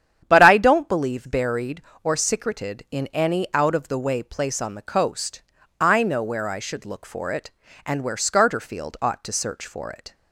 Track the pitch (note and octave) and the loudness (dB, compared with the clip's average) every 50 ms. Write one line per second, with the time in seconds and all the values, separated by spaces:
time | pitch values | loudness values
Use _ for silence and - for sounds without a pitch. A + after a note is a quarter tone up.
0 | _ _ _ _ _ _ E3+ E3 F3 E3+ G3+ G#3+ G3 B3+ C#4 - F#3+ _ G3 D#3+ | _ _ _ _ _ _ 8 10 10 10 10 8 6 6 4 4 2 _ -2 0
1 | C#3+ C3 B2 B2 - B2+ C#3 C3 B2 B2 A#2+ A#2+ B2 B2 D3+ - _ - _ _ | 0 -2 -4 -6 -6 -4 -2 -2 0 0 -2 -2 -4 -6 -10 -12 _ -20 _ _
2 | _ D#3+ D#3+ D3+ - - A3 G#3+ - A3+ - - - G2+ G2+ A#2+ - _ - C#3 | _ -2 0 0 0 -2 -2 -2 -4 -8 -6 -6 -8 -10 -10 -10 -12 _ -6 -6
3 | C3+ - - D3+ D#3+ D#3+ F3 F3+ F#3 - - D3 D3 D#3 D#3+ D#3 C#3+ - C#3 C3 | -6 -4 -2 -2 0 0 0 -2 -2 0 2 2 2 2 2 0 -2 -4 -6 -4
4 | B2+ C#3 C3 A#2+ A2+ _ - - C#3+ C#3 C3 - A#2+ G#2+ G2+ G#2 _ - - F#3+ | -2 -2 -2 -2 -4 _ -6 -4 -4 -4 -4 -6 -6 -8 -8 -12 _ -2 0 0
5 | E3+ A#2+ - - - - - - _ _ _ _ _ _ _ _ D#3+ E3+ G3+ A3+ | 0 0 -2 -6 -10 -10 -12 -14 _ _ _ _ _ _ _ _ 2 2 2 2
6 | A#3 G3+ C#3+ A#2+ A2+ A2 A#2 A2 G#2+ G#2 G2 G2+ - - - - - G2+ G2+ - | 2 0 -2 -2 -2 -4 -4 -4 -4 -4 -6 -6 -8 -10 -12 -12 -10 -12 -14 -14
7 | - - - F2 F2+ F2 G#2 D3+ _ - _ _ _ _ - - _ - C#3+ C#3+ | -14 -14 -10 -8 -6 -6 -6 -6 _ -12 _ _ _ _ -20 -16 _ -6 -6 -4
8 | B2+ B2 A2 - - - - G3 A3 A#3 - A#2 - - G#2+ F2 D2+ D#2 - - | -4 -6 -4 -4 -6 0 2 2 2 4 2 -4 -8 -8 -10 -10 -10 -10 -8 -4
9 | B2 A#2+ - _ - - - - - A2 - - - - - - - A1+ - - | -4 -4 -4 _ -10 -8 -8 -6 -6 -6 -8 -10 -16 -14 -12 -12 -10 -10 -12 -14
10 | _ - _ _ _ _ | _ -20 _ _ _ _